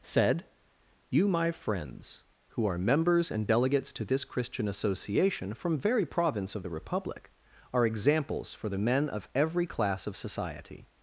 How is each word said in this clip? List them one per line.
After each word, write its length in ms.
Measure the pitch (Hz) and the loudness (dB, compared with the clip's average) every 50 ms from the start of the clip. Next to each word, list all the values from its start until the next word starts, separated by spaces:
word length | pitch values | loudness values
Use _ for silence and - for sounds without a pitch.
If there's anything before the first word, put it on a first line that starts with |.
said: 440 | - - - 131 107 104 139 170 - - _ _ _ _ _ _ _ _ _ _ _ _ | -6 2 2 4 4 4 2 0 -4 -10 _ _ _ _ _ _ _ _ _ _ _ _
"You, 180 | - 147 202 | 2 2 4
my 240 | 202 180 165 165 170 | 4 2 2 0 -2
friends, 720 | 165 - - - 104 90 76 65 55 50 - - - - _ _ _ _ _ _ | -2 -2 -2 -2 0 0 -2 -6 -8 -12 -12 -14 -14 -16 _ _ _ _ _ _
who 160 | - - 110 | -2 0 0
are 120 | 101 87 | 0 2
members 540 | 87 92 107 135 160 165 175 175 170 165 - | 2 2 2 2 4 4 4 4 2 2 0
and 160 | - 107 107 | -2 -2 2
delegates 480 | 104 110 117 127 131 139 135 127 - - | 4 4 4 4 4 2 0 0 -2 -6
to 120 | - 110 | -6 -2
this 200 | - 131 139 - | 0 0 -2 -2
Christian 420 | - - 127 120 - - - 110 | -4 -4 -4 -4 -4 -4 -2 -2
Association 880 | 104 98 - - 104 98 - - - 101 131 185 196 - - 107 95 107 | -2 -2 0 0 0 0 0 -2 0 2 2 2 2 0 -2 -6 -6 -6
from 240 | - - 170 165 | -4 -2 -2 0
very 280 | 135 - 202 254 240 175 | 0 0 0 0 0 0
province 500 | - - - 170 160 120 107 95 92 - | 0 0 0 0 2 0 0 -2 -2 -4
of 100 | 104 | -4
the 60 | 90 87 | -4 -4
Republic, 640 | 82 76 - - 180 196 - - - - - - _ _ _ _ - - - - | -6 -6 -4 -2 -4 -2 -2 -4 -10 -10 -16 -20 _ _ _ _ -20 -20 -14 -2
are 120 | - 123 120 | 2 2 2
examples 720 | 113 110 104 104 139 151 160 143 - 90 67 57 - - | 2 2 2 4 4 4 4 0 -2 -4 -4 -4 -6 -8
for 140 | - - 104 | -6 -4 -2
the 100 | 98 95 | 0 0
men 300 | 104 120 127 139 151 147 | 2 2 2 2 0 0
of 200 | - 104 - - _ | -2 -6 -8 -2 _
every 320 | 131 151 160 170 175 175 | 0 0 2 0 -2 -2
class 400 | - - - 110 98 95 95 - | -2 0 0 0 0 0 -2 -4
of 100 | 104 95 | -6 -6
society. 720 | - - 107 - - 92 85 73 73 - - - - - _ _ _ | -6 -6 -4 -4 -4 -4 -4 -6 -10 -12 -14 -16 -16 -18 _ _ _